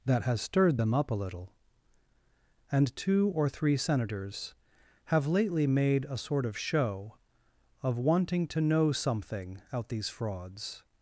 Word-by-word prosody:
That 125 Hz, -3 st, +3 dB
has 120 Hz, -4 st, 0 dB
stirred 180 Hz, -, +4 dB
them 115 Hz, 0 st, +1 dB
up 140 Hz, 0 st, +1 dB
a 115 Hz, -, 0 dB
little 95 Hz, -2 st, -7 dB, 1.2 s
and 140 Hz, -2 st, +3 dB
two 200 Hz, +1 st, +2 dB
or 150 Hz, -2 st, +2 dB
three 145 Hz, 0 st, +1 dB
Senators 110 Hz, -9 st, -2 dB, 0.5 s
have 160 Hz, -3 st, +2 dB
lately 175 Hz, -4 st, +2 dB
made 140 Hz, 0 st, +3 dB
a 135 Hz, -4 st, -6 dB
sort 140 Hz, +2 st, -2 dB
of 105 Hz, -3 st, -5 dB
show 110 Hz, -8 st, -1 dB, 0.7 s
of 130 Hz, -2 st, -1 dB
wanting 170 Hz, +5 st, +2 dB
to 160 Hz, +2 st, -2 dB
know 155 Hz, 0 st, +4 dB
something 100 Hz, -8 st, -4 dB
out 120 Hz, -3 st, -4 dB
these 110 Hz, -5 st, -4 dB
frauds. 100 Hz, -3 st, -8 dB
135 Hz, 145 wpm, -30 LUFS, 110-155 Hz, 1.2 s, stirred